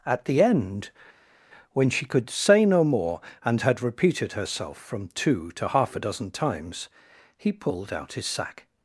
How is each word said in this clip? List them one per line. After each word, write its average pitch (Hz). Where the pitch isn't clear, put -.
At 127
the 139
end, 107
when 135
she -
could 131
say 214
no 180
more 92
and 117
had 127
repeated 123
herself 90
from 101
two 85
to -
half 135
a -
dozen 101
times, 90
he 208
pulled 98
out 78
his 120
sack. -